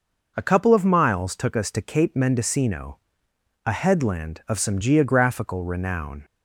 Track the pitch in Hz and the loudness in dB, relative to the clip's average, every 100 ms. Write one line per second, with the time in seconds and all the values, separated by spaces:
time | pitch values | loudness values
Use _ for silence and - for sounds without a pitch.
0 | _ _ _ - - 190 233 226 190 180 | _ _ _ -8 0 2 6 4 4 4
1 | 143 92 92 - 120 117 98 113 - 151 | 4 2 -2 -4 -2 -2 -4 -6 -4 -2
2 | 165 135 131 120 110 143 127 78 67 - | 0 0 0 0 -2 -2 -2 -4 -8 -16
3 | _ _ _ _ _ _ - 104 180 190 | _ _ _ _ _ _ -6 -2 0 2
4 | 123 85 78 80 - 110 - 98 113 151 | 0 -2 -6 -10 -6 -4 -2 -2 2 2
5 | 131 131 127 - 107 92 87 90 92 87 | 4 4 2 0 -8 -6 -4 -4 -4 -4
6 | 73 71 71 _ | -8 -12 -18 _